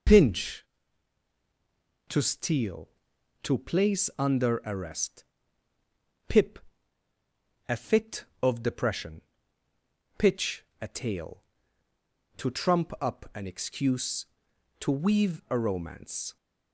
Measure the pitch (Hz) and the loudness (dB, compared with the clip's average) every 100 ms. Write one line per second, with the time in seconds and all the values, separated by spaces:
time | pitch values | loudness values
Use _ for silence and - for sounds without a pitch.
0 | - 208 127 90 - - _ _ _ _ | 10 10 8 2 -8 -12 _ _ _ _
1 | _ _ _ _ _ _ _ _ _ _ | _ _ _ _ _ _ _ _ _ _
2 | _ 147 - - - 151 107 85 - _ | _ -2 -2 -6 -2 -2 -2 -6 -14 _
3 | _ _ _ _ - 127 - 170 208 196 | _ _ _ _ -2 -2 0 0 2 0
4 | - - 139 135 123 117 110 98 82 - | -4 -2 0 2 2 0 -4 -6 -6 -8
5 | - - _ _ _ _ _ _ _ _ | -10 -10 _ _ _ _ _ _ _ _
6 | _ _ _ 220 - - - _ _ _ | _ _ _ 2 2 -10 -20 _ _ _
7 | _ _ _ _ _ _ - 117 - 220 | _ _ _ _ _ _ -6 -6 2 0
8 | 214 - - _ 131 117 117 - 117 - | 0 -14 -16 _ 0 0 -4 -2 -2 -2
9 | - 78 _ _ _ _ _ _ _ _ | -10 -14 _ _ _ _ _ _ _ _
10 | _ - 202 - - - _ _ 107 - | _ 2 2 2 -8 -8 _ _ -14 -8
11 | 120 92 82 - _ _ _ _ _ _ | -6 -6 -8 -16 _ _ _ _ _ _
12 | _ _ _ - 127 127 - 175 165 - | _ _ _ -6 -6 -2 2 2 0 -4
13 | 131 - - 104 95 - - - 139 127 | -6 -6 -14 -10 -10 -10 -12 -2 0 0
14 | - - - _ _ _ _ _ - 139 | -4 -8 -12 _ _ _ _ _ -4 0
15 | 185 208 202 160 _ 123 110 92 80 76 | 2 2 2 -2 _ -2 0 -2 -6 -12
16 | - - - - _ _ _ | -14 -12 -12 -14 _ _ _